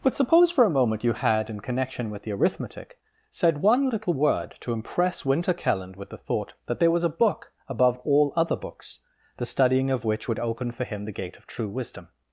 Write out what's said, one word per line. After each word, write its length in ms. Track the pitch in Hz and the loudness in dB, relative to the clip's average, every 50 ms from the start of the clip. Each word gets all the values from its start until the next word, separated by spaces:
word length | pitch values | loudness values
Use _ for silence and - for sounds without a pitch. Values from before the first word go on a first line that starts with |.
| - | 2
But 120 | 262 - | 0 2
suppose 340 | - 269 - 320 339 349 330 | 2 2 4 6 6 6 6
for 140 | - - 233 | 6 4 4
a 120 | 196 151 | 4 4
moment 280 | 135 127 113 110 107 - | 2 2 2 2 0 0
you 100 | 120 110 | 0 0
had, 340 | - - 120 110 110 110 110 | 2 2 2 2 2 0 -4
in 100 | 107 104 | -6 -8
connection 500 | - - 123 127 131 - - - 117 107 | -6 -4 -2 -2 -2 -4 -4 -6 -6 -6
with 140 | 107 101 - | -6 -6 -4
the 100 | 110 101 | -4 0
arithmetic, 640 | 98 143 190 - - 127 - - - - _ - _ _ _ _ _ _ _ | 2 2 0 0 -2 -8 -8 -8 -12 -12 _ -18 _ _ _ _ _ _ _
said 320 | - - - 170 151 143 | -4 0 0 0 0 2
one 260 | 160 208 240 269 277 | 2 2 2 2 0
little 280 | 262 240 214 - 185 160 | -2 -2 -2 -2 -2 0
word 400 | 131 147 147 107 87 85 - - - | 2 2 2 2 0 -2 -8 -12 -10
to 120 | - 120 117 | -6 -4 -4
impress 520 | 110 107 - - - 180 180 - - - | -4 -4 -4 -2 0 0 0 -2 -2 0
Winter 280 | 135 135 160 180 - 170 | 0 0 2 2 -2 -2
Kelland 420 | - - 139 107 95 92 92 92 | 0 0 0 0 0 -2 -10 -10
with 140 | 98 98 _ | -12 -10 _
the 80 | - | -10
thought 360 | - _ - 123 107 104 - - _ _ | -14 _ -4 -2 -2 -2 -6 -12 _ _
that 140 | - 120 - | -6 0 2
there 120 | 175 165 | 2 2
was 120 | 165 170 160 | 2 2 0
a 140 | 165 151 | -2 0
Book 340 | - 233 208 - - - - _ _ _ | 2 2 2 2 -4 -14 -20 _ _ _
above 320 | - - 110 127 127 123 - | -10 0 2 2 2 2 0
all 340 | - 147 139 147 147 143 - | 0 2 4 4 4 2 2
other 200 | 170 170 - 135 | -2 0 0 -2
books, 460 | 98 - 87 - - - - - - _ _ _ _ _ _ _ | -4 -4 -10 -10 -10 -12 -12 -12 -12 _ _ _ _ _ _ _
the 80 | - 120 | -6 -6
studying 460 | - - - 135 123 131 131 131 135 | -4 2 2 2 4 4 2 2 0
of 140 | 135 120 - | -2 0 0
which 240 | 110 107 107 - | -2 -2 0 -2
would 120 | - 113 117 | -4 -4 -2
open 320 | 117 117 113 - 123 120 | -2 -4 -4 -4 -4 -6
for 140 | - - 123 | -4 -4 -6
him 180 | - 110 101 104 | -6 -4 -6 -6
the 80 | 110 | -6
gate 240 | 107 - 95 87 - | -6 -6 -8 -8 -8
of 120 | - - | -14 -16
true 220 | - - - 113 101 | -12 -6 -4 -4 -4
wisdom 400 | 101 127 123 - - 98 87 - _ _ _ _ | -4 -4 -6 -6 -8 -10 -14 -14 _ _ _ _